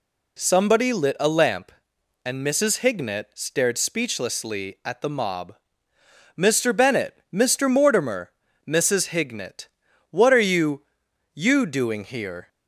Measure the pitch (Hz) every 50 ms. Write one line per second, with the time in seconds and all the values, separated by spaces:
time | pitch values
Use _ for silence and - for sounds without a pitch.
0 | _ _ _ _ _ _ _ - - - 180 185 202 208 220 220 254 254 247 190
1 | 143 135 - - 143 151 160 165 156 127 101 90 95 _ _ _ _ _ _ _
2 | _ _ _ _ _ 127 131 135 135 143 147 - 208 220 208 - - 254 247 180
3 | 135 107 101 104 104 _ _ - - - _ 143 127 123 120 - - - _ 226
4 | 240 226 - - 127 113 - - - 113 107 101 95 95 - _ _ 131 120 _
5 | - 147 147 139 117 101 92 90 87 90 101 _ _ _ _ _ _ _ _ _
6 | _ _ _ _ _ _ _ - 175 214 214 - - 247 214 185 254 277 254 156
7 | 104 - _ _ _ _ - 185 254 247 - - 277 269 247 269 294 285 226 196
8 | 151 123 101 90 87 _ _ _ _ _ _ _ _ - 151 170 165 - 202 190
9 | - - 165 170 156 127 113 107 95 - - - - _ _ _ _ _ _ _
10 | _ _ - 165 226 262 262 240 214 190 185 175 156 151 143 139 _ _ _ _
11 | _ _ _ _ _ _ _ 143 165 240 285 285 247 170 131 139 123 113 110 104
12 | 98 - 123 120 104 95 87 87 87 _ _ _ _